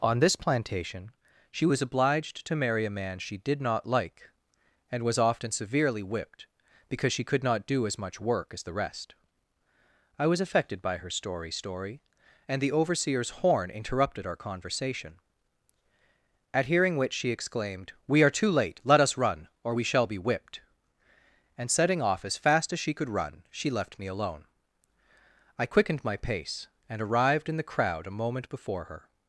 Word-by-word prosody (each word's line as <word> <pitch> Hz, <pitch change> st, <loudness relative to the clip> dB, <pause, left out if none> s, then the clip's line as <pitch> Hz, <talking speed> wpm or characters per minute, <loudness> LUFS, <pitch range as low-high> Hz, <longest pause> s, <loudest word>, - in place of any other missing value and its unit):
On 115 Hz, +1 st, +4 dB
this 170 Hz, +8 st, +6 dB
plantation 100 Hz, -4 st, -3 dB, 0.4 s
she 160 Hz, -, 0 dB
was 140 Hz, -4 st, +4 dB
obliged 140 Hz, +4 st, +1 dB
to 165 Hz, -, -1 dB
marry 115 Hz, -7 st, +1 dB
a 100 Hz, -1 st, -5 dB
man 95 Hz, -2 st, -6 dB
she 100 Hz, +2 st, -7 dB
did 140 Hz, +9 st, -2 dB
not 115 Hz, -4 st, 0 dB
like, 120 Hz, -7 st, -2 dB, 0.6 s
and 125 Hz, -1 st, -3 dB
was 115 Hz, +1 st, +1 dB
often 115 Hz, 0 st, +2 dB
severely 115 Hz, +2 st, +1 dB
whipped 100 Hz, +4 st, -7 dB, 0.4 s
because -, -, 0 dB
she -, -, 0 dB
could 140 Hz, -2 st, 0 dB
not 115 Hz, -5 st, +1 dB
do 135 Hz, -4 st, +1 dB
as 100 Hz, -, -3 dB
much -, -, -8 dB
work -, -, -1 dB
as -, -, -7 dB
the -, -, -11 dB
rest. -, -, -5 dB, 1.0 s
I 145 Hz, -, +1 dB
was 175 Hz, +3 st, +4 dB
affected 100 Hz, -, 0 dB
by 90 Hz, -1 st, -2 dB
her 90 Hz, +1 st, -13 dB
story 85 Hz, -1 st, -5 dB
story, 95 Hz, -, -7 dB, 0.5 s
and 135 Hz, 0 st, -2 dB
the 140 Hz, -, +2 dB
overseer's 155 Hz, -6 st, +1 dB
horn 135 Hz, -, +4 dB
interrupted 110 Hz, -1 st, -1 dB
our 85 Hz, -1 st, -5 dB
conversation, 95 Hz, -, -6 dB, 1.4 s
at 135 Hz, 0 st, +3 dB
hearing 175 Hz, +2 st, +4 dB
which 130 Hz, -1 st, 0 dB
she 125 Hz, -, 0 dB
exclaimed, 100 Hz, -5 st, -5 dB, 0.2 s
"We 150 Hz, +3 st, +7 dB
are 145 Hz, -, +10 dB
too 215 Hz, +5 st, +2 dB
late, 140 Hz, -5 st, +1 dB
let 145 Hz, +3 st, +9 dB
us 140 Hz, -1 st, +5 dB
run, 95 Hz, -10 st, 0 dB, 0.2 s
or 115 Hz, 0 st, -2 dB
we 120 Hz, 0 st, 0 dB
shall 120 Hz, 0 st, +4 dB
be 105 Hz, -3 st, -7 dB
whipped," 90 Hz, -, -3 dB, 1.0 s
and 120 Hz, 0 st, -4 dB
setting 170 Hz, 0 st, +4 dB
off -, -, 0 dB
as -, -, -1 dB
fast 160 Hz, +3 st, +4 dB
as 175 Hz, -, -2 dB
she 155 Hz, -, -1 dB
could 145 Hz, -, -4 dB
run, 85 Hz, -7 st, -4 dB
she -, -, -3 dB
left -, -, -4 dB
me 95 Hz, -, -10 dB
alone. 95 Hz, -6 st, -6 dB, 1.1 s
I 120 Hz, -, 0 dB
quickened 175 Hz, -6 st, +3 dB
my 105 Hz, -3 st, -2 dB
pace, -, -, -5 dB, 0.2 s
and 110 Hz, 0 st, -7 dB
arrived 130 Hz, +8 st, +3 dB
in 160 Hz, -, -2 dB
the 160 Hz, -, -2 dB
crowd 80 Hz, -, -1 dB
a 100 Hz, +3 st, -8 dB
moment 120 Hz, +2 st, -3 dB
before -, -, -7 dB
her. -, -, -16 dB
120 Hz, 180 wpm, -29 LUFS, 100-145 Hz, 1.4 s, are